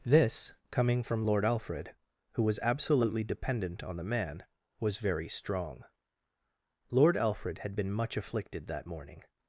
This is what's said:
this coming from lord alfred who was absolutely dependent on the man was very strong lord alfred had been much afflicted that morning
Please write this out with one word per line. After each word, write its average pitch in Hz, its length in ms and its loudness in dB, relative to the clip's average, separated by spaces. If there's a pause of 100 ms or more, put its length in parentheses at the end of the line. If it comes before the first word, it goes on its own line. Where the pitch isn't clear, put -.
this 123 500 4 (180)
coming 123 320 2
from 113 240 0
lord 104 180 4
alfred 104 500 -2 (400)
who 120 80 0
was 107 200 2
absolutely 117 640 2
dependent 107 600 -4
on 87 140 -6
the 85 60 -6
man 95 400 -4 (360)
was 107 180 -2
very 82 300 -2
strong 82 560 -6 (1040)
lord 160 280 6
alfred 104 420 -2
had 101 160 -6
been 98 160 -2
much 113 240 -2
afflicted 101 520 -6
that 76 180 -6
morning 80 380 -12 (240)